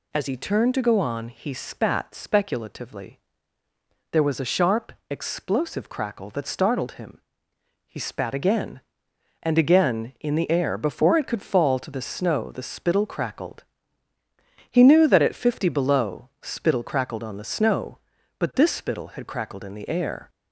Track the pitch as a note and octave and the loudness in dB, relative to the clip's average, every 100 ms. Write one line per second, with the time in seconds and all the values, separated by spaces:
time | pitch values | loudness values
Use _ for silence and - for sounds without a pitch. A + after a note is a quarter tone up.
0 | _ D3+ C#3+ B2+ - G#3 A#3+ C4 A#3+ A3 | _ -4 -4 -8 -2 2 2 2 2 2
1 | C#3 A#2 A#2 - D3 B2+ - - G#3 G#2+ | 2 -2 -6 -8 -8 -8 -10 -2 0 0
2 | - - - G#3 G3 A#2+ A2 - B2 G#2 | -4 -16 0 0 0 -6 -6 -12 -12 -10
3 | G#2 - _ _ _ _ _ _ _ _ | -14 -18 _ _ _ _ _ _ _ _
4 | _ D#3+ C#3+ C3 C3 - F3+ A3 - - | _ 0 2 0 -4 0 2 2 -4 -20
5 | _ C#3+ - - - A3 E4+ C3+ - - | _ -8 -8 -10 -2 -2 0 -6 -8 -6
6 | G#2+ - G2 C#3+ - - F#3+ A#3 B2 - | -6 -6 -8 -8 -8 0 0 2 -4 -8
7 | A2+ - _ _ _ _ _ _ _ C#3+ | -14 -16 _ _ _ _ _ _ _ -10
8 | - - A#2+ C#3 F3 A3 B2 C3 _ _ | -8 -4 -4 0 0 0 -4 -10 _ _
9 | _ _ _ _ E3 D#3+ D3 F#3 D3+ A2+ | _ _ _ _ 0 2 4 4 4 0
10 | A2+ _ D3+ D3+ E3 E3+ C#3 G2+ D3 - | -6 _ -2 -2 0 0 0 -2 -4 2
11 | D#3+ D#4+ - G#3+ - F#3 D3+ C3 - C3 | 2 2 0 -6 0 2 2 0 -4 -10
12 | - - F3+ C#3+ - - - - F3 F#3+ | -10 -4 -2 -2 -4 -10 -12 -4 0 0
13 | G#3 - A2+ - F#2 - _ _ _ _ | -2 -4 -6 -6 -12 -12 _ _ _ _
14 | _ _ _ _ _ _ _ B3 B3+ D#4 | _ _ _ _ _ _ _ 8 10 10
15 | D#4 F#3 D3 - A#3+ - F#3 C#3 C3 C#3 | 8 6 4 0 -4 0 -2 0 2 2
16 | A2 - - _ - - E3 C3 A#2 C#3 | 0 -6 -18 _ -14 -2 0 0 -2 -4
17 | B2+ A2+ A2 G2+ G#2+ - A3 D3 - - | -4 -6 -6 -8 -10 0 0 0 -4 -12
18 | _ _ _ _ E3 - D#4+ - - G2+ | _ _ _ _ -2 2 2 2 -6 -6
19 | E2 - A#2+ C3 A2 G2 G2 G#2 - E3+ | -8 -12 -8 -8 -8 -8 -10 -10 -4 -4
20 | C3+ B1+ - _ _ | -2 -6 -12 _ _